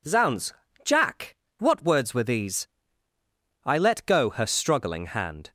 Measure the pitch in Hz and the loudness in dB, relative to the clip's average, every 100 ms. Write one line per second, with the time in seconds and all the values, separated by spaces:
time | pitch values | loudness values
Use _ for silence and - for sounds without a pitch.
0 | 151 220 202 110 - - _ _ - 294 | 2 2 2 0 -8 -12 _ _ 0 2
1 | - - - _ _ _ 262 311 160 147 | 2 -4 -18 _ _ _ 0 2 2 2
2 | 120 123 117 117 101 - - _ _ _ | 2 -2 0 -2 -2 -6 -10 _ _ _
3 | _ _ _ _ _ _ 135 151 208 226 | _ _ _ _ _ _ -2 2 2 0
4 | - 180 113 - 110 - - 143 92 82 | 2 2 2 0 -2 -2 0 0 -2 -6
5 | 87 110 87 76 76 | -6 -6 -6 -10 -18